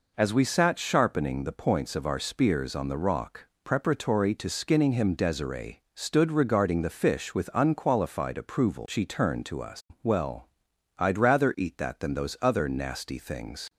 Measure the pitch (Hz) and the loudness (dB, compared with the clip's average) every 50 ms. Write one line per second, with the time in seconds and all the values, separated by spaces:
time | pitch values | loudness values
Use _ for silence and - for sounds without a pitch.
0 | _ _ _ - 107 101 107 131 131 - - - 170 175 - - - - - 151 | _ _ _ 0 0 2 4 2 2 2 4 4 4 4 2 -2 -4 2 4 4
1 | 123 104 - - 73 69 65 69 67 73 - - - - 104 76 65 - - 78 | 4 4 2 -2 -2 -2 -2 -4 -4 -6 -8 -2 0 2 2 2 0 -4 -6 -4
2 | 69 73 69 67 - - - - 135 107 82 69 67 62 - 69 67 69 69 73 | -2 -2 -2 -2 -4 -8 -2 2 2 2 2 2 -2 -4 -6 -6 -4 -4 -4 -2
3 | 87 98 90 67 57 - _ - - _ _ _ _ - 131 135 - 170 147 - | 0 0 0 0 -4 -8 _ -20 -20 _ _ _ _ -2 -2 0 2 0 -2 0
4 | - - 110 104 101 98 107 - - 90 - - - - 160 151 151 139 123 123 | 0 0 2 2 2 0 0 -2 -6 -8 -6 -6 0 2 2 4 4 2 2 2
5 | 110 95 85 - 98 85 78 71 73 65 65 62 57 55 55 _ _ _ _ - | 2 2 2 2 0 0 0 -2 -4 -6 -6 -8 -8 -12 -14 _ _ _ _ -12
6 | - - - 151 165 160 156 151 139 113 113 101 101 87 85 85 80 82 - - | -10 0 2 2 2 4 2 2 2 4 4 2 4 2 2 0 0 -2 -2 2
7 | - 156 78 65 - - - 95 90 - - 117 139 156 156 - - 156 127 110 | 2 2 2 0 -6 -4 -4 -4 -4 -2 0 2 2 2 0 0 0 0 2 2
8 | 87 - - - 71 65 62 67 64 - - - 131 104 78 64 55 - - 110 | 0 -2 -2 -4 -4 -4 -4 -8 -10 -6 0 2 2 2 2 -2 -10 -6 -4 -4
9 | 98 - - - 123 85 64 60 60 - - 67 58 53 - - _ _ - _ | -4 -4 -2 0 0 0 0 -2 -6 -6 -8 -8 -8 -8 -12 -16 _ _ -20 _
10 | - 113 107 90 78 67 60 60 - _ _ _ _ _ _ _ _ _ _ - | 0 0 2 2 0 -4 -6 -10 -16 _ _ _ _ _ _ _ _ _ _ 0
11 | 90 95 92 101 120 120 139 143 143 131 - - 95 82 _ - 78 65 - _ | 0 0 4 4 4 4 6 4 4 0 0 0 -4 -4 _ -6 -6 -6 -4 _
12 | - 73 69 69 71 71 - - - 127 117 101 76 69 65 65 67 65 65 - | -4 -4 -2 -2 -4 -4 -4 0 0 0 2 2 0 0 -2 -4 -4 -6 -6 -10
13 | - - 67 64 - - 73 60 57 55 58 - - - _ | -10 -10 -10 -12 -10 -10 -10 -10 -10 -12 -12 -14 -14 -16 _